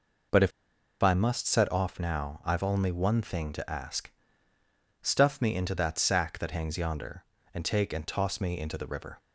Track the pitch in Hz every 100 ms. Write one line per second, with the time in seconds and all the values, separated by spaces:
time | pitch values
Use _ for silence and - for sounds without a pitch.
0 | _ _ _ 98 95 _ _ _ _ _
1 | 95 92 113 123 - - - 92 95 -
2 | 87 78 71 76 82 87 98 101 95 87
3 | 95 113 104 90 76 73 - 76 65 -
4 | - _ _ _ _ _ _ _ _ _
5 | - - 143 - 113 92 92 90 82 -
6 | - 92 82 - 82 85 80 76 82 78
7 | 58 - _ _ _ 87 82 107 101 80
8 | 78 - 98 - 92 87 - - - 73
9 | - - _